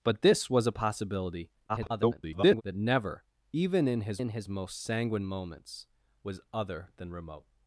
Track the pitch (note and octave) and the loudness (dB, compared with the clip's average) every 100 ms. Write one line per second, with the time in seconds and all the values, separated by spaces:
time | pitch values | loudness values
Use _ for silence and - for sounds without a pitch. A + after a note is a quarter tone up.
0 | - A2 F#3+ G#3+ - B2+ A2+ - G#2+ - | 2 6 6 6 4 4 4 0 -2 -2
1 | G2+ G2 F#2 E2+ E2+ _ _ G#2+ A2 A2+ | -4 -2 -4 -6 -12 _ _ -4 -2 2
2 | A2+ - D#2+ E2 F3 A2+ G2 F#2+ A2 B2+ | 2 2 -8 4 4 4 0 -2 2 2
3 | G2 D2 _ _ _ D3+ F3+ F#3 C#3 A#2 | 0 -8 _ _ _ -2 2 4 2 2
4 | G#2 G2+ B2 A2 F#2+ G2 F#2 - - A2+ | -2 -4 -4 -6 -6 -6 -6 -8 -4 -2
5 | A#2 G#2+ G2 F#2+ F2+ D2+ - - - _ | 0 -2 -2 -6 -6 -12 -16 -18 -18 _
6 | _ _ G2+ F#2 _ A2 F#2+ E2+ F2+ - | _ _ -10 -10 _ -6 -4 -6 -10 -14
7 | F2 F2 E2 D2+ _ _ | -10 -10 -12 -14 _ _